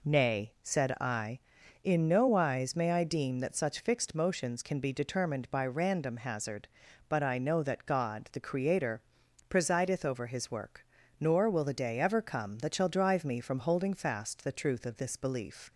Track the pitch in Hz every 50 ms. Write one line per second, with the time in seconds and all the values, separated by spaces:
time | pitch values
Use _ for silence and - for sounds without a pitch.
0 | - 143 151 147 127 120 110 101 104 - _ _ _ - - 156 139 131 - -
1 | - 127 123 113 107 107 123 - _ _ _ - - - - _ _ 185 180 165
2 | 160 160 170 208 247 262 226 185 170 147 131 127 131 131 - 170 170 170 170 175
3 | 175 151 170 160 139 131 127 127 131 - - - 156 147 - - - - 240 240
4 | - - - 156 160 185 180 - - 123 120 117 - - 151 139 131 139 131 -
5 | 143 - - 190 185 165 143 131 120 - - 135 131 131 123 151 175 190 196 175
6 | 135 127 117 120 113 131 110 107 - 113 107 104 - _ _ _ - - - -
7 | - _ 151 151 147 135 127 127 127 143 165 165 151 139 120 - - - 147 131
8 | 123 110 107 107 - - - 135 - - - 135 127 151 180 190 143 117 110 113
9 | _ _ _ _ _ _ _ - _ _ - 185 170 - 180 170 185 185 190 175
10 | - 143 127 123 120 117 127 123 - - 123 110 98 - _ - _ _ _ _
11 | - _ _ _ 143 160 165 180 208 226 196 160 147 143 135 - 131 117 117 120
12 | 151 190 214 226 208 - - 123 107 98 104 113 127 156 - - 190 175 - 185
13 | 190 190 190 175 156 139 120 120 - - 135 131 113 165 170 180 190 196 190 -
14 | - 151 117 104 107 - - - - 143 - - - 147 127 113 - 123 107 -
15 | 135 120 - - - 131 131 123 101 78 - - - - _